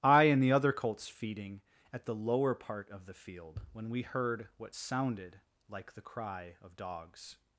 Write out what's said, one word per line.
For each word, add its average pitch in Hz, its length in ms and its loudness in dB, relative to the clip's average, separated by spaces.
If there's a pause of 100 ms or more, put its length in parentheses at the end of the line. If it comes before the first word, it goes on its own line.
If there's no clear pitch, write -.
I 143 200 10
and 147 180 6
the 131 100 6
other 139 200 4
colts - 360 -4
feeding 98 540 -10 (320)
at - 140 -10
the 117 80 -4
lower 120 400 2
part 104 340 -10
of 98 160 -16
the 95 80 -16
field 85 480 -14 (100)
when 110 200 -10
we 123 100 -2
heard 117 460 -4 (100)
what 113 180 -14
sounded 101 680 -4 (260)
like 98 240 -12
the 104 100 -16
cry 92 600 -10
of 87 160 -20
dogs. 87 580 -12 (220)